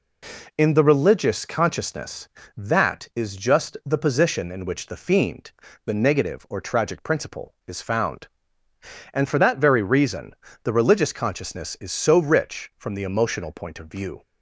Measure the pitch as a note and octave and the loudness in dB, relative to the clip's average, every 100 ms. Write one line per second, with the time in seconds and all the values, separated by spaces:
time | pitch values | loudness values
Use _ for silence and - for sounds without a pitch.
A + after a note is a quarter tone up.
0 | _ _ - - - - D#3 D3+ D3 C#3+ | _ _ -20 -18 -10 2 4 6 6 6
1 | D#3+ G#3+ C3 G2+ - - E3 - - D#2 | 6 4 2 -2 -6 -2 0 0 -8 -10
2 | - - - - - - G2+ F3 A2+ - | -12 -14 -18 -20 -20 -14 0 2 2 -2
3 | - - G#2+ G2 G#2 D3+ - - C#3 C#3+ | -10 -6 -6 -4 2 2 0 -12 -4 0
4 | D3+ B2 E3 - F2 F#2+ F2+ E2+ - - | 0 2 0 0 -6 -6 -6 -8 -8 -12
5 | - F#3+ G#2 C2 - _ - - - G#2 | 0 2 2 -4 -18 _ -20 -10 -6 2
6 | B2+ D3 F#2 C2+ - G2 - A#2 G#2+ E2+ | 2 2 0 -6 -8 -10 -2 -2 -2 -8
7 | - D#3+ - - - _ - F2+ - A2+ | -4 -6 -4 -12 -14 _ -14 -12 -4 -2
8 | F#2 C2 - _ _ _ _ _ - - | -2 -6 -18 _ _ _ _ _ -20 -20
9 | - C#3 C#3 C#3+ G#3 G#3+ C#3+ B2+ G2 C3+ | -6 -2 0 2 2 4 4 4 4 2
10 | C3+ F#2 G#1+ _ - - - A2+ A#2 G#3 | 2 -2 -12 _ -20 -8 0 2 4 4
11 | D3+ - A2+ F#2+ - - D#2 - F#2+ - | 2 -2 -6 -6 -10 -10 -10 -12 -10 -2
12 | - F3 C#3+ D3 - - - _ A#2 G2 | 4 4 4 2 2 -14 -16 _ -8 -6
13 | F#2+ G2+ A#2 - E2 - E2+ E2 D#2+ G2 | -4 0 -2 -2 -10 -10 -12 -12 -12 -8
14 | F#2+ B1 _ _ | -8 -10 _ _